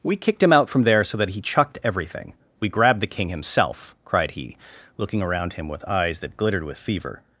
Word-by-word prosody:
"We 190 - 0
kicked 215 +1 -1
him 180 -4 +7
out 145 -2 +6
from 130 -2 +3
there 110 -2 +5
so 110 - -2
that 105 -3 0
he 100 +2 -8
chucked - - +1
everything, - - -5 0.3
we 105 - -2
grabbed 115 +2 +4
the - - 0
King 95 -4 -5
himself!" 75 -5 0
cried - - 0
he, 65 -3 -12 0.4
looking 105 - -3
around 90 -1 -3
him 80 - -10
with 75 -1 -11
eyes 85 0 -1
that - - -10
glittered 105 -5 -1
with 75 -3 -11
fever. - - -6
105 Hz, 220 wpm, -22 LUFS, 85-115 Hz, 0.4 s, him